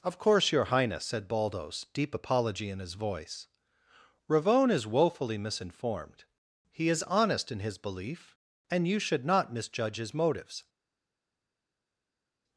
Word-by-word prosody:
"Of 180 -1 -4
course, 210 -5 +5
your - - +4
highness," 125 -3 +1
said 110 -5 -4
Baldos, 110 -1 -3
deep 145 +1 -2
apology 115 -5 -1
in 95 -1 -8
his 90 -2 -9
voice, 105 -1 -7 0.8
"Ravone 220 - +5
is 140 - +1
woefully 130 -1 +2
misinformed. 95 -5 -6 0.5
He 165 - -2
is 165 +2 +2
honest 205 +3 +2
in 105 - -6
his 105 -1 -6
belief, 100 - -10 0.3
and 175 -1 +2
you 205 +4 +2
should 155 -9 -1
not 185 -8 +3
misjudge 110 -1 -4
his 115 -2 -7
motives. 160 0 -1
125 Hz, 135 wpm, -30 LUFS, 105-170 Hz, 0.8 s, course